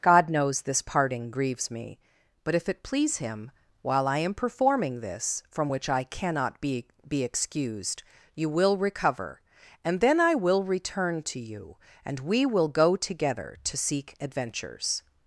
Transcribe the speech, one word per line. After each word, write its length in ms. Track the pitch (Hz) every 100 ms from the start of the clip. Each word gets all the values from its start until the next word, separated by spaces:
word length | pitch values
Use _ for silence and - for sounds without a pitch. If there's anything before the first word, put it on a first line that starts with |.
God 280 | 180 175 165
knows 340 | 156 139 135
this 180 | - 135
parting 480 | - 151 135 123 117
grieves 400 | 123 135 127 -
me, 300 | 117 107 - _ _ _ _
but 120 | -
if 120 | 170 -
it 160 | 185
please 340 | - 277 302 -
him, 340 | 120 110 113 _ _ _
while 240 | 127 135 135
I 100 | 143
am 160 | 170
performing 680 | 202 240 - 269 277 151 120
this, 440 | 110 92 - - _
from 200 | - 147
which 220 | 135 -
I 140 | 131
cannot 580 | 127 - 185 156 127 -
be 260 | 143 127 - _ 139
be 160 | 143
excused, 800 | 123 - - 151 127 107 90 - _ - _
you 160 | - 156
will 280 | 156 196 196
recover, 640 | 196 - 165 127 87 65 _ _ - -
and 160 | 165 180
then 220 | 233 330
I 140 | 339
will 280 | 302 180 196
return 580 | 190 185 - 202 175 165
to 160 | 151 131
you, 380 | 110 107 92 - - -
and 160 | - 139
we 240 | 139 233
will 240 | 269 208 156
go 260 | 139 165
together 640 | 190 - 175 147 113 - -
to 120 | - -
seek 380 | - 143 139 -
adventures. 800 | 139 135 120 - 71 58 - - _ _